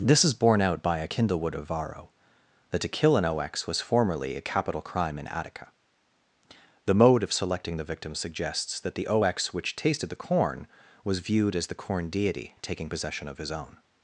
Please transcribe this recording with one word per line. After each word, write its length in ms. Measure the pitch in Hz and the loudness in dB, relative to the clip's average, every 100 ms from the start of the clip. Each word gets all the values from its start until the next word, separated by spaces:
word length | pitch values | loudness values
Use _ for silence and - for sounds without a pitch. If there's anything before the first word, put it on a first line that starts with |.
This 220 | 117 151 | 6 6
is 80 | 170 | 4
borne 300 | 117 117 107 | 4 4 6
out 180 | 95 80 | 4 2
by 160 | 87 82 | 0 -2
a 100 | |
kindlewood 500 | 80 - 110 87 82 | -2 0 2 2 -2
of 120 | 78 | -4
Varro 460 | 76 80 76 - - _ _ _ _ _ _ | -6 -4 -4 -10 -18 _ _ _ _ _ _
that 140 | 87 | -4
to 60 | - | -4
kill 280 | - 151 127 | 2 4 4
an 80 | |
O 140 | 82 78 | 2 -2
X 280 | 73 - - | -4 -6 -6
was 140 | 80 | -6
formerly 540 | - 120 107 78 67 | 0 2 2 0 -4
a 80 | 67 | -6
capital 400 | - 98 95 78 | -4 -4 -2 -6
crime 340 | - 92 82 73 | -6 -4 -2 -4
in 100 | 71 | -6
Attica. 420 | 82 - - - _ _ _ _ _ _ _ _ - _ _ | -8 -8 -14 -20 _ _ _ _ _ _ _ _ -20 _ _
The 80 | - | 2
mode 300 | 98 123 123 | 8 8 8
of 100 | 92 | 2
selecting 440 | - 92 90 - 82 | -2 -2 -2 -4 -6
the 140 | 78 | -6
victim 220 | 82 80 | -8 -8
suggests 680 | 76 87 80 80 - - - | -8 -8 -6 -6 -6 -8 -6
that 140 | 92 | -6
the 140 | - - | -4 0
O 180 | 107 | 2
X 300 | 95 - - | 2 0 -6
which 240 | 90 - - | -4 -6 -2
tasted 320 | 156 151 82 | 0 0 -4
the 80 | - | -8
corn 500 | - 175 85 65 - - - - | -2 0 2 -2 -12 -20 -20 -8
was 160 | 101 95 | -2 -2
viewed 340 | 90 107 104 | 0 2 2
as 120 | 92 85 | 0 -4
the 140 | - | -8
corn 280 | - 95 85 | -4 -4 -2
deity 460 | 98 101 78 - _ | -2 -2 -2 -10 _
taking 280 | - 90 80 | -10 -8 -6
possession 400 | 80 76 - 73 | -6 -6 -8 -10
of 80 | 69 | -10
his 160 | 76 | -8
own. 240 | 78 69 - _ _ | -8 -10 -18 _ _